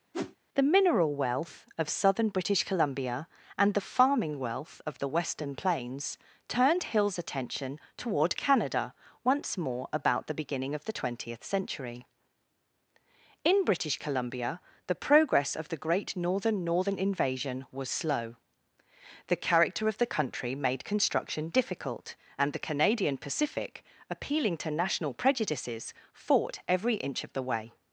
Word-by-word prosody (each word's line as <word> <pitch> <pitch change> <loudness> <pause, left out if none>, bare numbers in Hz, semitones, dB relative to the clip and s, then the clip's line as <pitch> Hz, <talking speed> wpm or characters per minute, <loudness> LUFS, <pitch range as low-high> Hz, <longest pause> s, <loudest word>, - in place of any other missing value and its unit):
The 275 +3 +4
mineral 315 - +5
wealth 135 +3 -2
of 160 -2 0
southern 195 +7 +3
British 195 -1 +1
Columbia 140 -4 -1 0.3
and 200 +1 +5
the 205 -1 -1
farming 250 - +3
wealth 130 +3 -6
of 150 -3 -5
the 140 - -2
western 150 -2 -2
plains 140 -5 -2 0.3
turned 285 +8 +3
Hill's 205 -3 +2
attention 135 -3 -4 0.2
toward 175 -8 +1
Canada 275 -1 +2 0.3
once 265 -3 +1
more 130 -7 -3
about 125 - +1
the 155 - -2
beginning 140 -2 -3
of 150 - -6
the 220 - -3
twentieth 120 - -5
century. 130 -11 -4 1.4
In 390 +3 +6
British 165 - +1
Columbia 125 +1 -3 0.3
the 180 - -2
progress 285 - +5
of 160 +1 -6
the 165 -4 -5
Great 175 +5 0
Northern 190 +2 0
Northern 185 +4 +1
invasion 135 -9 -1
was 135 0 -6
slow. 125 -7 -1 0.9
The 175 -1 0
character 175 +5 +4
of 220 -1 0
the 240 - +3
country 130 - -2
made 130 -2 -1
construction 200 -6 0
difficult, 180 - -2 0.2
and 140 +1 +2
the - - -5
Canadian 150 - +2
Pacific, 295 - -3 0.3
appealing 280 - -1
to 155 - -3
national 165 -3 0
prejudices, 155 - 0 0.2
fought - - +1
every 205 +6 +2
inch 140 -10 -3
of - - -13
the 135 - -2
way. 115 -3 -3
160 Hz, 140 wpm, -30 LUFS, 135-200 Hz, 1.4 s, In